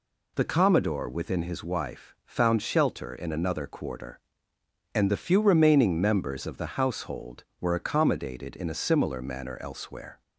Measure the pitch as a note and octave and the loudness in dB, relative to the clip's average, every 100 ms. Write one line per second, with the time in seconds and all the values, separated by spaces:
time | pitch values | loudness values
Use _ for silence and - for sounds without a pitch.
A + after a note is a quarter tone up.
0 | _ _ _ - B2+ D#3 G3 E3 F2 D2 | _ _ _ -4 -2 2 4 4 2 -4
1 | B1+ C#2+ D#2+ F#2 E2+ E2 E2 F2 C#2 G#1 | -4 -4 -2 -2 -2 -6 -4 -4 -4 -8
2 | - _ _ - A#2 A2+ - E3 C#3 - | -20 _ _ 0 2 2 2 2 2 -2
3 | B1 B1 E2+ D#2 F#2 E2+ C#2 - C#2+ B1 | -10 -6 -4 -2 0 -2 -6 -8 -8 -8
4 | A#1+ - _ _ _ _ _ _ _ A2+ | -12 -14 _ _ _ _ _ _ _ 2
5 | G2+ G2+ - F#3+ G#3+ E3 D#3 D3 G#2+ E2 | 2 2 4 4 6 6 6 6 4 4
6 | G2+ G#2 C2+ C2+ D#2+ C#2 E2 - C3 - | 2 2 0 -6 -8 -6 -6 -2 -2 -2
7 | - B1+ A#1+ B1 _ _ F2 F2 - D3 | -8 -8 -8 -16 _ _ 0 0 0 2
8 | D3+ E2+ C#2 B1 C2+ - E2 D2+ - D#3 | 2 2 -4 -6 -10 -6 -6 -4 0 2
9 | F#2 B1+ C2 C2 C2 B1 C#2+ C2+ - B1 | 2 -2 -6 -6 -8 -8 -10 -10 -12 -12
10 | - - _ | -14 -18 _